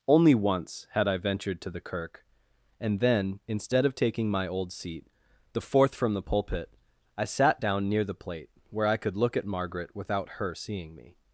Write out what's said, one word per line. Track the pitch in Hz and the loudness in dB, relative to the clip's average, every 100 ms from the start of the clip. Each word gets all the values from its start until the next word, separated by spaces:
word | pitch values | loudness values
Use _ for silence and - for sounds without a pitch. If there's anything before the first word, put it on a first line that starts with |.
| - | 6
Only | 156 165 | 8 8
once | 120 101 90 78 - - | 6 4 0 -4 -16 -4
had | 110 101 | 0 0
I | 92 | 0
ventured | 101 95 101 87 | 0 -2 -4 -6
to | 95 | -8
the | 87 | -10
kirk, | - 87 82 - _ _ _ _ _ _ | -8 -8 -8 -14 _ _ _ _ _ _
and | 113 101 | -2 2
then, | 123 113 95 98 - | 4 2 0 -6 -6
instead | 107 - 127 | -6 0 2
of | 135 | 2
taking | - 120 107 110 | 2 0 0 0
my | 98 92 | 0 -2
old | 92 90 | -4 -6
seat, | - 87 82 _ _ _ _ _ | -8 -10 -12 _ _ _ _ _
the | 117 | -8
fourth | - 135 135 | 2 4 4
from | - 117 | 2 0
the | 98 | 0
pulpit, | - 104 - 92 - _ _ _ _ - | 0 -2 -2 -6 -8 _ _ _ _ -6
I | |
sat | 107 - 139 - | -6 2 2 2
down | 107 101 98 | -2 0 0
near | 107 | 0
the | 98 | -2
plate, | 90 - 82 71 _ _ | -6 -10 -10 -12 _ _
where | 107 107 | -2 0
I | 110 | 0
could | 107 95 | -2 0
look | 117 127 | 0 0
at | 104 | -4
Margaret | 92 90 92 85 101 | -4 -4 -6 -8 -10
without | 92 101 - - | -4 -4 -4 -6
her | 98 - | -6 -6
seeing | - 101 80 80 | -8 -8 -8 -16
me. | - _ _ | -20 _ _